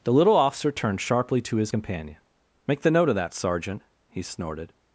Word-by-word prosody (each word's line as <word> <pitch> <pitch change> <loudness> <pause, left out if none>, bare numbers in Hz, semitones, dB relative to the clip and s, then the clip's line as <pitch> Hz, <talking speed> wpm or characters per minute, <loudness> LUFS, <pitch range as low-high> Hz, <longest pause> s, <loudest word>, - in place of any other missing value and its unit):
The 120 - +1
little 170 +11 +7
officer 140 +2 +3
turned 105 -8 -2
sharply 125 +1 0
to 115 - -3
his 110 0 -1
companion. 95 -9 -6 0.5
"Make 140 +1 0
the 165 - +5
note 170 0 +5
of - - +2
that, 90 -3 -3
Sergeant," 95 +2 -4 0.3
he - - -8
snorted. 80 +1 -9
110 Hz, 195 wpm, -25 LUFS, 90-140 Hz, 0.5 s, little